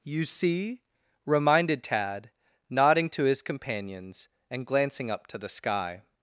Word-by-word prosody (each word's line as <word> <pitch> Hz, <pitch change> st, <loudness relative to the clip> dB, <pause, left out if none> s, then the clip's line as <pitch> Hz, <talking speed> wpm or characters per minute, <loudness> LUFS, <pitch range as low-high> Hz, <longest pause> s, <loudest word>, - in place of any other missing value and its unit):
"You 155 Hz, +2 st, -3 dB
see," 190 Hz, -, 0 dB, 0.4 s
reminded 150 Hz, -1 st, +4 dB
Tad, 100 Hz, -1 st, -3 dB, 0.4 s
nodding 150 Hz, +6 st, +5 dB
to 150 Hz, -, -1 dB
his 135 Hz, 0 st, +3 dB
companions 100 Hz, -8 st, -8 dB, 0.2 s
and 125 Hz, 0 st, -8 dB
glancing 140 Hz, -3 st, 0 dB
up 105 Hz, -, -7 dB
to -, -, -10 dB
the -, -, -10 dB
sky. 90 Hz, -2 st, -3 dB
135 Hz, 135 wpm, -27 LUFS, 105-155 Hz, 0.4 s, nodding